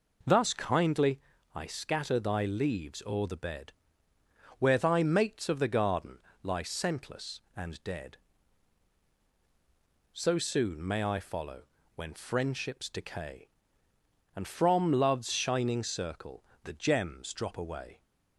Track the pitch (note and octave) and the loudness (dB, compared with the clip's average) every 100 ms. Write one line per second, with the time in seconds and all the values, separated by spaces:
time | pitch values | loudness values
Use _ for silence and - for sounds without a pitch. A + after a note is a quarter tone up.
0 | _ _ - G3+ A#3 - - C#3 E3+ D3 | _ _ 4 4 4 -4 2 4 4 4
1 | C#3 C3+ _ _ _ - D#2 - - D#3 | 4 2 _ _ _ -10 -8 -10 -2 -2
2 | C#3+ B2+ G#2 G#2 G2+ G2+ C#3+ G#2 D2+ - | 2 0 2 0 0 0 0 0 -6 -12
3 | - G#2 G2+ F2 F2 C#2+ C#2 _ _ _ | -4 -2 -2 -4 -6 -8 -12 _ _ _
4 | _ _ _ _ - - C3 C3 E3 E3+ | _ _ _ _ -20 2 4 6 6 4
5 | D#3+ F3+ A3 - - D3 C3 A2+ G#2 F2 | 4 4 2 0 -4 0 2 4 4 2
6 | C2 C2 _ _ F#2+ F2+ - - F3+ D3+ | -2 -20 _ _ -2 -2 -2 -2 -2 -2
7 | - - - - _ - A#2 D#2 - F2 | -8 -14 -14 -14 _ -8 -8 -8 -6 -8
8 | B1+ - _ _ _ _ _ _ _ _ | -8 -18 _ _ _ _ _ _ _ _
9 | _ _ _ _ _ _ _ _ _ _ | _ _ _ _ _ _ _ _ _ _
10 | _ - - E3+ - D3+ A2 D#2 F2+ G#2+ | _ -2 0 0 0 0 0 -2 -2 0
11 | G#2 G2+ - F2 D2 C2 - _ _ - | 0 -2 -4 -6 -6 -12 -18 _ _ -10
12 | D#2+ D2+ - B2 C3+ C3 - - - - | -10 -10 -2 0 0 -4 -8 -8 -10 -10
13 | - F#2+ D2 B1+ - _ _ _ _ _ | -8 -8 -8 -12 -20 _ _ _ _ _
14 | _ _ _ - F#2+ - E3+ F3+ F3 B2+ | _ _ _ -10 -10 2 4 4 4 4
15 | C3+ C3 A#2 - - B2+ A#2+ A#2+ A2 - | 4 2 -2 -4 0 0 2 0 -4 -4
16 | F2 D#2 D2 B1+ _ _ - E2 D3+ C#3 | -6 -8 -14 -16 _ _ -14 -4 2 2
17 | F2 C2+ B1+ - G#2 - E2 D2+ B1+ - | 0 -8 -14 -8 -8 -6 -8 -8 -8 -18
18 | _ _ _ | _ _ _